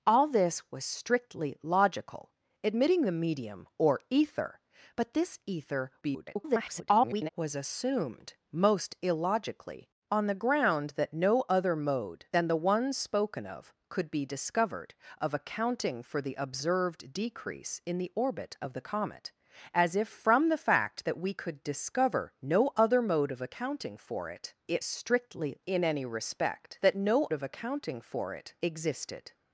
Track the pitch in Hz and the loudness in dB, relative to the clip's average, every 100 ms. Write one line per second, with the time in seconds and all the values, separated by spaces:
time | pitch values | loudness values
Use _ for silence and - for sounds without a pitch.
0 | - 233 302 240 175 - - 131 - - | 8 6 6 6 4 0 -10 -10 -8 -8
1 | - 240 _ 160 147 - 151 185 196 135 | 0 0 _ -6 -6 -6 0 4 4 2
2 | - - - _ _ _ 214 220 294 359 | -10 -14 -16 _ _ _ -2 2 4 4
3 | 233 165 165 147 110 98 90 - 160 131 | 4 2 0 -2 -6 -12 -16 2 4 4
4 | - 269 302 - 92 - _ _ - - | 2 2 2 -2 -6 -8 _ _ -10 -4
5 | 233 302 359 - - 175 - 139 131 _ | -2 0 -2 -6 -8 -8 -4 -4 -4 _
6 | 151 135 - 208 311 226 - - - 208 | -4 -4 -6 -10 0 0 0 -10 4 6
7 | - 208 156 - 156 147 139 - 254 269 | 6 0 -4 -4 -4 -4 -6 -4 0 0
8 | 143 - - _ _ 156 202 202 - - | -2 -6 -18 _ _ 2 4 4 -2 -4
9 | 180 160 175 214 196 - - 67 - _ | -2 0 0 -2 -4 -10 -14 -14 -18 _
10 | _ 214 208 190 233 294 233 156 147 143 | _ 0 0 0 0 4 4 2 -2 -2
11 | 147 160 185 247 - 190 185 156 147 135 | -2 2 4 4 4 2 2 0 0 0
12 | 101 85 - 175 170 165 175 214 262 262 | -2 -10 0 0 2 2 4 2 2 -4
13 | - 208 208 143 98 82 - _ _ - | -2 0 0 -4 -8 -12 -14 _ _ -6
14 | 160 151 135 139 - - 220 95 - - | -4 -4 -4 -6 -4 -2 -2 -4 -12 -18
15 | - - - 139 - - 233 247 190 120 | -20 -6 -4 -4 -6 -4 -4 -2 -4 -4
16 | - 151 139 131 139 131 151 185 180 165 | -6 -4 -4 -6 -6 -4 0 0 0 -4
17 | 135 156 226 - - 71 - - - 175 | -10 -6 -6 -6 -8 -8 -10 -10 -6 -4
18 | 185 - 262 165 90 - 139 127 - 214 | -4 -2 -2 -4 -10 -10 -8 -8 -6 -4
19 | 185 80 - _ _ - - 175 175 190 | -4 -8 -20 _ _ -20 -2 4 4 2
20 | 214 - 220 240 320 311 - 160 107 - | -2 -2 4 6 6 2 4 4 2 -4
21 | - 139 185 202 185 147 - 135 - - | -4 -2 -4 -4 -8 -6 -6 -6 -4 0
22 | 262 143 - _ 131 175 269 - 220 247 | 2 2 -4 _ 0 2 4 4 4 4
23 | 226 160 143 127 127 - 254 294 - 104 | 2 2 0 -4 -8 -6 -6 -6 -10 -12
24 | - 107 85 90 - _ - 170 - - | -8 -8 -6 -10 -16 _ -4 -4 -4 -10
25 | - 240 _ - 147 - - 185 170 147 | -2 -2 _ -6 -6 -6 -4 0 0 0
26 | 127 113 - - 147 - - - 196 196 | -4 -6 -8 -4 -4 -4 -16 2 2 2
27 | 202 247 302 147 135 - 233 196 - 120 | 0 0 0 -4 -4 -8 -8 -6 -6 -10
28 | - 120 95 85 - _ 175 160 160 - | -6 -4 -4 -6 -12 _ -4 -2 -4 -4
29 | - 90 - _ _ | -10 -12 -14 _ _